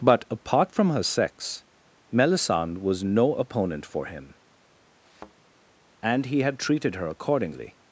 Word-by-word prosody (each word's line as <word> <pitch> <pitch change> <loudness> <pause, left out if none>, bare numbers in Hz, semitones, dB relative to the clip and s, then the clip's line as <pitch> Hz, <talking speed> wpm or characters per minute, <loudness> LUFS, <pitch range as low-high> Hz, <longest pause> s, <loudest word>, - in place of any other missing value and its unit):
But, - - +6
apart - - +1
from 215 -5 +3
her 145 -7 0
sex, - - -1 0.5
Melisande 115 - +2
was 95 -1 -1
no 110 +9 +3
opponent 95 -12 -3
for - - -6
him. 70 +1 -14 1.7
And 120 +4 +1
he 140 +1 +1
had 135 -1 -1
treated 150 -10 0
her 90 -3 -5
accordingly. 80 - -3
115 Hz, 130 wpm, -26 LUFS, 90-140 Hz, 1.7 s, But